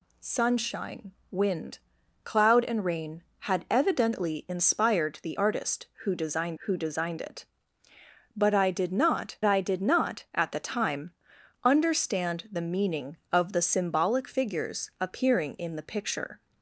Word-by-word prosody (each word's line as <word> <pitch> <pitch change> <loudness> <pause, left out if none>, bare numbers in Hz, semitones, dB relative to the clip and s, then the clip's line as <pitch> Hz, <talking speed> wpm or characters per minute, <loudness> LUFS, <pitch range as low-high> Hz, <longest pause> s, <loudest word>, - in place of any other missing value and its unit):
Sunshine, 235 -3 -1 0.2
wind, 190 -3 -2 0.4
cloud 225 +2 +5
and 225 -3 -2
rain 165 -2 -4 0.2
had 185 -3 -1
evidently 230 - +1
inspired 180 -2 +3
the 165 - -7
artist 210 +1 0 0.2
who 195 -4 0
designed 160 0 -3
who 195 -4 0
designed 160 +1 -3
it, - - -10 0.9
but 210 0 +3
I 190 -1 +4
did 180 0 -2
not 315 - +1
I 200 -2 +5
did 190 0 -2
not 330 +12 +1
at - - +1
the - - -3
time 165 - -2 0.5
understand 245 - +2
the 170 -2 -3
meaning 170 -5 -2
of 175 +2 +3
the 175 - +1
symbolic 180 +7 +2
figures 225 - -3
appearing 185 - +1
in 170 -2 -7
the 155 - -6
picture. 215 - -5
185 Hz, 130 wpm, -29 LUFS, 170-225 Hz, 0.9 s, cloud